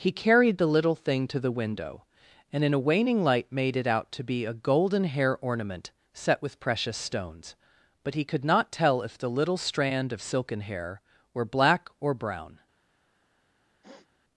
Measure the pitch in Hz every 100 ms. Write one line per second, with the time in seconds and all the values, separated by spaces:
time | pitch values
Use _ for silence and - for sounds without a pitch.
0 | 180 - 220 233 240 185 165 156 165 160
1 | - 131 131 139 127 120 110 101 78 78
2 | _ _ _ - _ 143 147 139 135 175
3 | 240 233 160 123 - 135 131 127 123 110
4 | - - 123 123 113 117 139 143 190 196
5 | 180 139 135 131 127 120 104 90 - _
6 | _ - - 147 143 - - 113 - -
7 | - 113 87 80 - - _ _ _ _
8 | 143 147 143 151 143 190 - - 160 127
9 | 107 - 127 123 160 180 - - 135 131
10 | 131 110 - 131 123 107 101 95 85 98
11 | _ _ _ 123 113 131 139 175 - _
12 | 147 127 110 90 80 - _ _ _ _
13 | _ _ _ _ _ _ _ _ - 494
14 | _ _ _